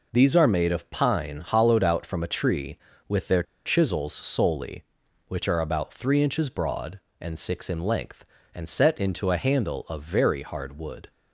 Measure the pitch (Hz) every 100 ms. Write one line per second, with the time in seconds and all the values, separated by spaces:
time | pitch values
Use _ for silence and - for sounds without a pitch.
0 | _ 120 135 170 143 90 85 85 - -
1 | 131 95 76 73 85 110 117 113 92 85
2 | - 87 85 - 135 82 69 73 _ _
3 | _ 101 - 92 - _ - - 143 82
4 | 73 - - - 95 76 65 - _ _
5 | _ _ _ 92 - 85 80 80 71 -
6 | 123 143 147 - 143 - 76 58 71 98
7 | _ _ 85 82 - 90 - 82 92 104
8 | 60 - - _ _ 87 80 - 151 -
9 | 98 90 95 87 131 139 87 69 - 78
10 | 73 98 135 71 - 78 69 73 78 57
11 | - _ _